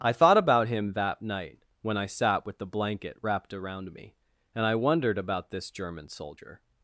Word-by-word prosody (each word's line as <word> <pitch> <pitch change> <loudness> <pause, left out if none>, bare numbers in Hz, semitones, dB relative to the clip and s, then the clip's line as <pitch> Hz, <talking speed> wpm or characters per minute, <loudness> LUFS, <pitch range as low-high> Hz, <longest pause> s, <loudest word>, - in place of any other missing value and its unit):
I 115 -1 +4
thought 165 - +9
about 120 - +6
him 105 -4 -2
that 100 0 -2
night 100 -6 -7 0.2
when 110 -1 -2
I 100 0 -2
sat 100 - +1
with - - -11
the - - -8
blanket 105 +1 -5
wrapped 100 -4 -3
around 95 -1 -9
me, - - -20 0.4
and 110 -1 0
I 110 0 +3
wondered 125 -3 +2
about 90 -2 -4
this 95 -1 -7
German 85 -6 -10
soldier. - - -14
100 Hz, 195 wpm, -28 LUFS, 95-110 Hz, 0.4 s, thought